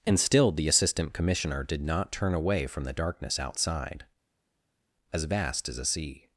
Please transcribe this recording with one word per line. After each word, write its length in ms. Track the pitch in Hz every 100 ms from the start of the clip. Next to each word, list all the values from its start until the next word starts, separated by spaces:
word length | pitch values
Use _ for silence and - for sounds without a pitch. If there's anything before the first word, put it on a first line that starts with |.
And 140 | - 95
still 320 | - 135 127
the 160 | 78 78
Assistant 460 | - 95 - 78
Commissioner 500 | - 85 92 78 69
did 200 | 67 76
not 280 | 73 82 -
turn 220 | - 98
away 320 | 87 85 98
from 200 | 67 -
the 80 | 65
darkness 460 | 73 82 - - -
outside, 640 | 67 - - 80 67 - - _ _ _ _ _ _ _ _ _ _
as 120 | 90
vast 440 | 78 101 73 - -
as 100 | 60
a 80 | 64
sea. 380 | 90 76 65 _